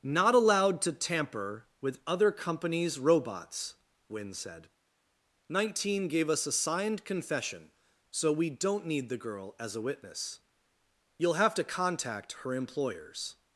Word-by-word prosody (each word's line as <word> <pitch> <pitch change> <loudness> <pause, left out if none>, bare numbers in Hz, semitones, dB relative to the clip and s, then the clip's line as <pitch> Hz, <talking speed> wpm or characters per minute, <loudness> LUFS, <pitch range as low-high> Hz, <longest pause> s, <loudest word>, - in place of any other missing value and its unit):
"Not 175 - +5
allowed 195 -7 +7
to 175 - +3
tamper 120 - -3
with 135 -1 -4
other 200 +5 +5
companies' 170 -2 -2
robots," 155 +2 +1 0.3
Wynn 105 -2 -9
said. 80 -2 -10 0.8
"Nineteen 200 -1 0
gave 160 -1 +1
us 155 -1 +2
a - - -3
signed 195 +8 +1
confession 165 - -4 0.4
so 155 - +2
we 165 +2 +1
don't 195 +8 -1
need 145 -7 -2
the 125 - -3
girl 105 -4 -10
as 115 -2 -7
a 115 - -5
witness. 135 +5 -6 0.8
You'll 170 +1 +3
have 220 +4 +4
to - - +1
contact 160 - -2
her 130 - -4
employers." 130 +1 -5
160 Hz, 135 wpm, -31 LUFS, 125-185 Hz, 0.8 s, allowed